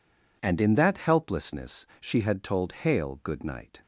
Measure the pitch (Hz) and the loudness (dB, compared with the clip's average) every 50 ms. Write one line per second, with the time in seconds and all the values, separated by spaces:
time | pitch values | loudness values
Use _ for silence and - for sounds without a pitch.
0 | _ _ _ _ _ _ _ _ - 101 87 85 107 104 107 135 156 196 190 - | _ _ _ _ _ _ _ _ 0 0 2 4 4 4 6 6 4 4 2 0
1 | - - 160 160 160 - 95 76 - - - 69 64 62 - - - _ - _ | 0 2 2 2 2 0 -4 -4 -4 -6 -10 -10 -10 -12 -14 -16 -16 _ -20 _
2 | - - - 123 95 107 101 98 - - 101 92 92 90 - - - 160 147 98 | -8 0 0 0 2 2 -2 -2 -2 -2 0 0 0 -2 -6 -4 -2 0 0 0
3 | 76 69 67 67 _ - 78 67 - 78 65 60 57 _ - - _ | 0 -2 -8 -8 _ -6 -6 -6 -6 -8 -8 -8 -14 _ -20 -20 _